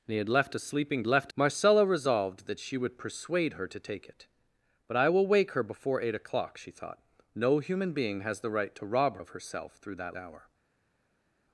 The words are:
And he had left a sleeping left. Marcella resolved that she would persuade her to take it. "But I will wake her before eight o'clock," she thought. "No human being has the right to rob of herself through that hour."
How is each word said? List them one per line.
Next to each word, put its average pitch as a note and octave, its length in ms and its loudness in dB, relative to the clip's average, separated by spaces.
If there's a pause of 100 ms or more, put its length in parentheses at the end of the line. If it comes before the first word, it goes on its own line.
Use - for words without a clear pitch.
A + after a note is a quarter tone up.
And A2+ 60 -4
he G#2+ 40 0
had G#2 120 0
left C3+ 260 2
a A2+ 40 -2
sleeping C#3+ 480 -2
left. C3+ 280 2
Marcella G3+ 500 6
resolved B2 600 0
that G#2 120 -4
she - 180 -6
would B2 200 -4
persuade D#3+ 560 -4
her F#2+ 140 -6
to G2+ 120 -12
take G2 280 -10
it. - 200 -20 (600)
"But A#2 100 -2
I C3+ 120 6
will F#3+ 180 4
wake G3 240 4
her B2+ 120 0
before A2+ 380 -2
eight A2+ 140 0
o'clock," - 420 -4
she - 140 -14
thought. - 300 -12 (320)
"No B2+ 260 4
human F#3 320 -2
being A2 300 -2
has G#2 200 -4
the A#2 80 -4
right G#2+ 260 -2
to - 100 -12
rob A#2 320 0
of E2+ 120 -14
herself - 480 -12
through G2+ 180 -10
that F2 200 -8
hour." F2 340 -14 (1040)